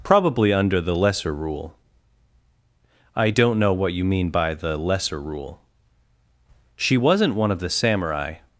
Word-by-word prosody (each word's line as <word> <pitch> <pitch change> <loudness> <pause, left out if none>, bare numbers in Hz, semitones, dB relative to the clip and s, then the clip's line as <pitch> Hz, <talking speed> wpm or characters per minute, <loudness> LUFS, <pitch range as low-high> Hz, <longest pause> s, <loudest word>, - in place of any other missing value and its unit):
"Probably 165 - +4
under 95 -2 +2
the 85 +1 -2
Lesser 100 -2 0
Rule." 75 0 -8 1.4
"I 110 -1 +2
don't 120 0 +3
know 100 -2 +3
what 95 -1 -1
you 90 +1 -3
mean 95 -2 0
by 80 -1 -1
the 80 0 -5
Lesser 90 -2 -2
Rule. 75 -1 -11 1.2
She 130 - +2
wasn't 175 - +3
one 110 -1 0
of 95 -3 -3
the 90 0 -5
samurai." 80 -8 -1
95 Hz, 145 wpm, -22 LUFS, 80-110 Hz, 1.4 s, Probably